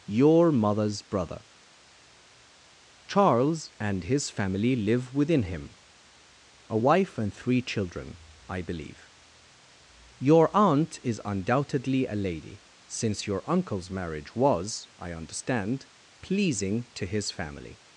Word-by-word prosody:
Your 155 +9 +6
mother's 105 -4 +1
brother - - -5 1.6
Charles 160 -5 +3
and 100 -3 -3
his 140 +2 0
family 105 +4 0
live 125 +3 0
within 145 -2 +3
him: 80 -6 -10 0.9
a 110 - 0
wife 155 - +4
and 105 -4 -3
three 125 0 0
children, 95 -6 -6 0.3
I 90 -1 -6
believe. 80 -4 -11 1.1
Your 160 +6 +6
aunt 170 -7 +4
is 120 -5 -4
undoubtedly 130 - 0
a 105 - -9
lady, 95 -7 -6 0.2
since 105 - -3
your 100 -2 -3
uncle's 110 - -2
marriage 85 -5 -8
was, 115 -6 +1
I 90 -2 -10
understand, 110 - -4 0.3
pleasing 120 - -1
to 105 - -6
his 105 +1 -3
family. 75 -4 -11
110 Hz, 115 wpm, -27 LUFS, 95-140 Hz, 1.6 s, Your